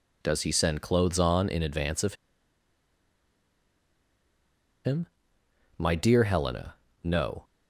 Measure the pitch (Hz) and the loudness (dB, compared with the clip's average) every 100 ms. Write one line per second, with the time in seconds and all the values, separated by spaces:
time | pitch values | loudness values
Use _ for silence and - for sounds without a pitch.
0 | _ _ - 78 78 - 85 78 - 90 | _ _ -4 -2 -2 0 0 -2 0 2
1 | 90 90 85 87 98 85 80 73 71 82 | 2 2 2 2 0 -2 -2 -4 -4 -2
2 | 101 - _ _ _ _ _ _ _ _ | -4 -6 _ _ _ _ _ _ _ _
3 | _ _ _ _ _ _ _ _ _ _ | _ _ _ _ _ _ _ _ _ _
4 | _ _ _ _ _ _ _ _ 131 147 | _ _ _ _ _ _ _ _ -4 -4
5 | 170 _ _ _ _ _ _ - 82 82 | -6 _ _ _ _ _ _ -4 -2 2
6 | 113 120 104 87 67 52 50 - _ _ | 4 4 4 0 -2 -6 -12 -18 _ _
7 | 85 85 62 - - _ | -2 -2 -2 -6 -16 _